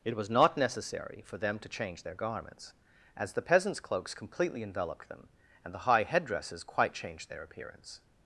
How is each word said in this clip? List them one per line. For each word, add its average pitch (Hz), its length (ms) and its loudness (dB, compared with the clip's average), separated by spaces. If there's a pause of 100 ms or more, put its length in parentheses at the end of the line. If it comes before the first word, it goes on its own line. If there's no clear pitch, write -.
It 113 120 -2
was 104 140 -4
not 139 280 8
necessary - 680 -2
for - 120 -10
them 104 220 0
to - 100 -12
change 92 340 -6
their 85 120 -8
garments, 107 580 -6 (420)
as - 180 -4
the 147 80 0
peasant's 185 380 4
cloaks - 360 -2
completely 120 480 -2
enveloped 92 460 -4
them, - 200 -14 (340)
and 90 100 -10
the 95 60 -8
high 117 240 6
headdresses 101 600 -2
quite - 300 2
changed 85 360 -10
their 73 140 -10
appearance. - 580 -16 (240)